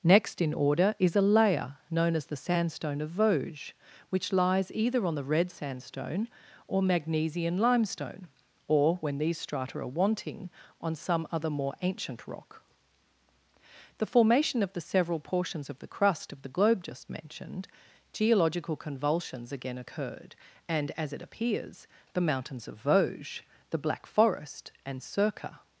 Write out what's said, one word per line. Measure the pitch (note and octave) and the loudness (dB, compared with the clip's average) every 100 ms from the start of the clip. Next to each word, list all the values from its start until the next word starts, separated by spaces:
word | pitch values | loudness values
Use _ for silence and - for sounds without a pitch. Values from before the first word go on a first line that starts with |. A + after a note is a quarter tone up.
Next | E3+ G3+ - - | 8 6 6 -2
in | D#3 | -2
order | D#3 C#3+ D3 G3 - | 2 2 4 2 2
is | F3+ | 2
a | G3+ | 4
layer, | G3 G#3+ A3 D3 B2 C#3 _ | 4 6 4 2 -4 -10 _
known | E3 E3+ | 0 2
as | E3 | 0
the | - | -2
sandstone | C#3+ - F3 E3+ - D3+ C#3+ | -8 -2 0 0 -4 -4 -4
of | D#3 | -4
Vosges, | F3 A3 D#3+ C#3 D3 - - - - _ | 0 2 2 -2 -10 -16 -18 -20 -20 _
which | F#3 - | -4 0
lies | F#3 F3+ F#3+ F#3+ | 2 2 2 0
either | - A3+ B3 | -2 0 0
on | F#3+ | 0
the | D3+ | -2
red | C3+ D3+ F3+ | 0 0 0
sandstone | - C#3+ B2+ - - - F3 A#3 - - - - | -4 -8 -8 -10 -8 -4 -4 -4 -8 -20 -20 -4
or | F#3+ | 0
magnesian | F#3 F3 D#3 D#3 D#3 D#3+ E3 F3+ | 2 2 0 0 0 -2 -2 2
limestone; | A#3 B3 A3 - C#3+ - F3+ _ _ _ - | 4 4 2 -2 -8 -10 -16 _ _ _ 2
or, | D#3 D3 | 4 4
when | F3+ D3+ C#3 | 2 -2 0
these | D#3+ E3 | 0 -2
strata | - C#3 C3 D3 | -4 -4 -4 -6
are | |
wanting, | B2 C#3+ G3+ A3 - - F#3 - - _ | -6 0 0 0 -4 -8 -12 -14 -20 _
on | E3 | -6
some | D#3+ - E3+ D#3+ | -4 0 -2 0
other | D#3+ D#3 | -2 -2
more | C#3+ C#3 - | -2 -4 -2
ancient | F3+ F3+ - A#2+ - | -4 -4 -8 -10 -10
rock. | - - - _ _ _ _ _ _ _ _ _ _ - - - _ | -10 -12 -20 _ _ _ _ _ _ _ _ _ _ -20 -20 -20 _
the | G#3+ | 2
formation | B3 A3 B3 D#4 A#3+ | 4 6 4 2 0
of | G3 | -2
the | F3 | -4
several | - F#3+ E3+ E3 | 0 2 2 -2
portions | - F3+ F3 D#3 C#3+ | 0 -2 -2 -6 -8
of | C3 | -10
the | - | -12
crust | - G3+ E3+ - | 2 2 2 -8
of | C#3 | -12
the | C3+ | -8
globe | D3+ G#3 A3 | 2 4 2
just | - - - | -2 -14 -10
mentioned, | - C#3+ - - F3 - - - _ _ | -10 -10 -12 -8 -8 -10 -18 -20 _ _
geological | - G#3+ G#3+ E3 E3+ D#3+ | 0 4 4 4 0 -4
convulsions | D3+ D3+ C3+ D3 E3 - B2+ A#2+ | -6 -4 -2 0 0 -2 -10 -8
again | C#3 C3 B2 | -6 -6 -8
occurred, | B2 - B2+ - - - - - - | -8 -6 -6 -8 -14 -20 -20 -20 -4
and, | D#3+ C#3+ - | -2 -2 -4
as | D3+ | -6
it | C3+ | -6
appears, | - - A#3+ F#3 - - - - _ | -12 -4 -2 -2 -4 -12 -20 -20 _
the | F#3 | 0
mountains | F3 C3 - C3 - | 0 0 -4 -10 -10
of | A2+ | -4
Vosges, | C3+ F#3 E3 - C#3 - - - _ | 4 4 4 -2 -10 -12 -16 -20 _
the | D#3 | -4
Black | D3+ B2+ - | -4 -6 -2
Forest, | - A3+ - D3+ - - _ | 4 4 4 -8 -16 -18 _
and | - C3 | -8 -8
circa. | - - G#3 - - - _ _ | -4 0 0 0 -12 -12 _ _